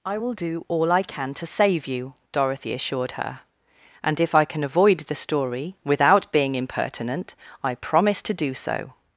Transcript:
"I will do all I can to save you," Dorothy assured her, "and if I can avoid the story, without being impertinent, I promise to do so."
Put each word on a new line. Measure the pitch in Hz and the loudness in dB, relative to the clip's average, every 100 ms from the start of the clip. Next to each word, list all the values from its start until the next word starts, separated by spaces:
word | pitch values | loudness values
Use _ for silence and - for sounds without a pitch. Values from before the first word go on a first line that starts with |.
"I | 190 | -6
will | 214 240 | -4 -4
do | 233 170 165 - | -4 -4 -6 -2
all | 165 160 | 0 4
I | 180 | 2
can | 196 - 135 | 0 -6 -6
to | 139 165 | -6 -6
save | - 202 170 135 | 2 2 2 -2
you," | 127 127 - _ | -6 -6 -14 _
Dorothy | 147 135 135 113 | -2 0 -2 -6
assured | 120 - 135 127 | -4 -4 -4 -4
her, | - - 135 _ _ _ _ _ _ | -4 -6 -8 _ _ _ _ _ _
"and | 147 151 | -2 0
if | 165 160 | 4 4
I | 151 | 2
can | 156 | -2
avoid | 143 151 208 165 | 0 4 6 4
the | 151 147 | -2 -6
story, | - 151 131 123 156 - | -2 -2 -2 -4 -8 -8
without | 139 143 143 196 - | -2 4 6 4 4
being | 151 139 | 0 2
impertinent, | 135 127 - - - 120 147 - - - - | -2 -4 -4 -4 -4 -4 -4 -8 -16 -20 -8
I | 135 | -6
promise | 123 - 156 208 202 | -6 0 2 4 0
to | - | -4
do | 190 143 | -4 -4
so." | 131 - - 135 - _ | -4 -4 -4 -6 -16 _